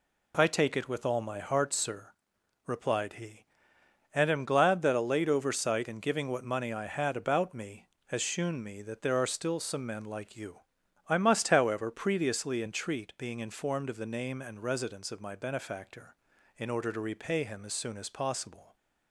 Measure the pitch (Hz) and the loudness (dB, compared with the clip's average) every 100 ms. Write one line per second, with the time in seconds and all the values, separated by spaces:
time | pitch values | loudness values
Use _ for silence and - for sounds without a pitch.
0 | _ _ _ - 160 170 143 139 123 120 | _ _ _ 4 4 6 2 2 -2 -2
1 | 127 120 107 104 98 139 139 - - 101 | 0 0 -2 -8 0 2 2 0 -2 -6
2 | 104 _ _ _ _ _ - 120 131 107 | -12 _ _ _ _ _ -8 -4 0 0
3 | 104 - 110 107 _ _ _ _ _ _ | 0 -8 -14 -16 _ _ _ _ _ _
4 | _ 143 151 147 131 139 170 185 156 123 | _ 2 4 2 4 6 6 6 4 4
5 | 117 143 160 143 135 - 123 113 123 110 | 4 2 4 2 2 0 0 0 -2 -4
6 | 143 147 139 127 127 127 120 110 107 - | -2 -2 -2 -4 -2 -2 -2 -4 -4 -2
7 | 147 123 131 147 180 123 101 104 _ _ | -2 0 2 2 2 -6 -10 -12 _ _
8 | _ 120 - - 175 151 104 101 104 110 | _ -4 -2 -2 -2 -2 -8 -10 -10 -4
9 | 135 127 127 - 165 165 - 147 123 107 | 2 2 2 0 -2 -2 -4 -4 -4 -6
10 | 107 107 104 - 107 - _ _ _ _ | -6 -8 -10 -10 -12 -12 _ _ _ _
11 | - 165 208 226 - 156 120 107 113 - | 0 4 6 4 8 6 6 2 -4 -2
12 | 196 196 143 113 143 123 110 - - 139 | 0 2 2 0 -2 -2 -2 -4 -4 -4
13 | 104 - 123 117 110 - 143 139 135 110 | -6 -8 -8 -6 -8 -4 -2 -2 -2 -4
14 | 110 117 127 131 127 107 120 131 123 98 | -4 -4 -4 -6 -8 -6 -2 0 -2 -6
15 | - 110 104 98 123 135 - 98 95 - | -10 -8 -8 -6 -4 -4 -4 -8 -8 -16
16 | - _ _ _ _ - 117 117 113 107 | -18 _ _ _ _ -8 -2 0 0 -2
17 | 110 107 - 160 120 101 104 - 123 101 | -4 -4 -2 -2 -2 -8 -8 -6 -6 -8
18 | 98 - - - 107 - - _ _ _ | -10 -4 -2 -2 -8 -16 -20 _ _ _
19 | _ | _